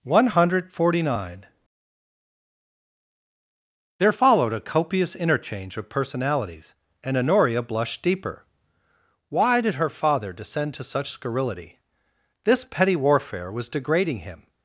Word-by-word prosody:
One 205 - +5
hundred 185 -2 +2
forty 170 -3 +1
nine 95 0 -7 2.5
There 210 +3 +4
followed 210 - +4
a 115 - -4
copious 170 +2 -1
interchange 105 - -2
of 105 -1 -9
personalities, 125 - -3 0.3
and 135 0 -2
Honoria 125 - +3
blushed 115 0 -4
deeper. 185 +2 -2 0.8
Why 245 0 +3
did 225 -4 0
her 165 -2 -1
father 140 -10 -1
descend 150 - -5
to - - -9
such 135 +2 -3
scurrility? 115 -11 -5 0.6
This 250 +3 +4
petty 190 -5 +2
warfare 140 - +1
was 120 +3 -6
degrading 155 - 0
him. - - -15
145 Hz, 120 wpm, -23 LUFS, 115-180 Hz, 2.5 s, One